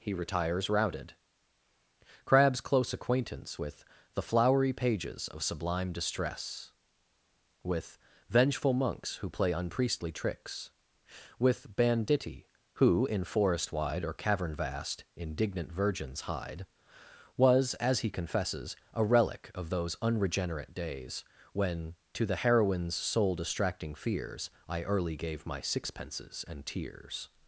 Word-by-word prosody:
He 100 -2 -3
retires 90 +1 0
routed. 105 -1 +1 1.1
Crabbe's 135 -1 +7
close 130 -1 +2
acquaintance 125 -1 -2
with 75 - -7 0.3
"the - - -1
flowery 130 +3 +5
pages 120 -7 -1
of - - -7
sublime 90 +2 -1
distress," 85 -1 -4 0.9
with 90 -2 -3 0.3
"vengeful 130 +3 +5
monks 125 -4 -1
who - - -6
play 90 - +1
unpriestly 90 0 -1
tricks," - - -5 0.7
with 125 -5 +2
banditti 120 +4 +2 0.3
"who, - - +6
in 100 -4 -1
forest 95 -5 +1
wide 75 +3 -1
Or - - -3
cavern 90 -7 0
vast, - - -4
indignant 85 +2 -3
virgins 90 -7 -2
hide," - - -7 0.7
was, 130 0 +6
as 125 +1 +2
he 110 - -1
confesses, 85 -3 -3 0.2
a 110 - +2
relic 120 +2 +3
of 90 -3 -7
those 85 -2 -2
unregenerate 95 -8 0
days, 70 -8 -6 0.3
when 85 -4 -2 0.2
"To 115 - 0
the 95 -4 -1
heroine's 95 -6 +4
soul 100 -1 +2
distracting 85 -2 -2
fears - - -4 0.2
I 85 0 -3
early 90 -6 0
gave 80 0 -6
my - - -5
sixpences - - -4
and 70 -1 -11
tears." - - -7
95 Hz, 120 wpm, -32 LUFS, 85-120 Hz, 1.1 s, Crabbe's